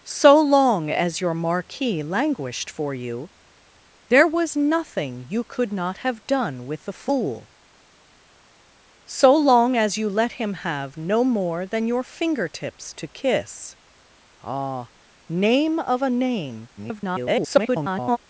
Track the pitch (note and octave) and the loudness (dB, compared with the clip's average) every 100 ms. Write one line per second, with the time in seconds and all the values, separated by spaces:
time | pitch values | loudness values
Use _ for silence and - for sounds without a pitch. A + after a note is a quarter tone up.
0 | - - D4 D4 D4 C#4 C4+ G3 D3+ - | -12 6 8 8 6 4 4 2 0 0
1 | F3 D#3+ F3+ E3 E3 F3 F3 - C4 E3 | -2 -2 -2 -2 -2 -2 -4 -6 -2 -2
2 | D3 G3 D4+ C4 B2+ A#2 - - D3 C3+ | -2 -2 -2 -2 -6 -8 -10 -6 -6 -4
3 | B2 A#2 E3 _ _ _ _ _ _ _ | -6 -8 -10 _ _ _ _ _ _ _
4 | _ B3+ D#4+ E4 E4 D4 D4 E4 D#4+ - | _ 6 6 4 0 0 2 0 -2 -6
5 | C#3+ B2 B2+ G#3+ A#3 - A#3 G3 F3+ F#3 | -6 -8 -6 -6 -4 -4 -2 -2 -4 -2
6 | C4 A3+ - C4+ G3 B2+ B2 D3+ - - | -4 -4 -2 0 0 -4 -8 -8 -8 -8
7 | - C#4 F3 A2 - _ _ _ _ _ | -2 0 0 -4 -12 _ _ _ _ _
8 | _ _ _ _ _ _ _ _ _ _ | _ _ _ _ _ _ _ _ _ _
9 | - - C4 D4+ C#4+ A#3+ A#3+ B3 G#3+ G#3+ | -14 4 6 6 6 4 4 2 0 -2
10 | G#3+ G3 A3+ - G#3+ F3+ F3+ D3 C#3 D3 | -2 0 -2 -2 -6 -4 -6 -6 -8 -8
11 | D#3+ A3 C4 A3 F3+ E3 F#3 A3+ A3+ A#3+ | -2 0 2 0 -2 -4 -4 -2 -2 -2
12 | B3+ - E4 C#4 E3+ - C#3 - - - | -6 -4 -2 -2 -4 -6 -10 -10 -16 -12
13 | D#3+ - C4+ F#3 - - - - _ _ | -12 -4 0 0 -2 -16 -18 -20 _ _
14 | _ _ _ _ - C3+ C3+ C3 A#2+ _ | _ _ _ _ -8 -6 -4 -8 -10 _
15 | _ _ - E3+ G#3 B3+ D#4 D#4+ - B3 | _ _ -8 0 2 2 2 -2 -2 -2
16 | C4+ B3 B3+ A#3 C#3+ A2+ A2+ - G#3 G#3+ | 0 0 0 -2 -6 -10 -14 -12 -10 -8
17 | F#3+ F3+ B2 A3+ D#3+ F#3 A3+ A#3+ D3 F#3 | -6 -4 -2 -2 2 2 2 0 0 -2
18 | B2 C#3+ | 0 -2